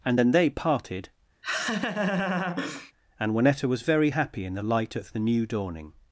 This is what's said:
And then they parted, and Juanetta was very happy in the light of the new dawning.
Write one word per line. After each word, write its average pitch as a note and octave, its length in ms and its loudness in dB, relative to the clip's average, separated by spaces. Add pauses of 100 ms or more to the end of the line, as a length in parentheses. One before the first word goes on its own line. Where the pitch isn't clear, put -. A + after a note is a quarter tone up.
And B2 160 2
then B2 140 6
they E3 180 6
parted, C3 600 -2 (2000)
and A2 160 0
Juanetta C3+ 340 4
was B2 140 0
very D#3 280 2
happy C#3 360 -4
in F#2 100 -6
the G2+ 80 -4
light A2 320 0
of G2+ 180 -8
the A2 80 -4
new A#2 240 2
dawning. F2 480 -6 (200)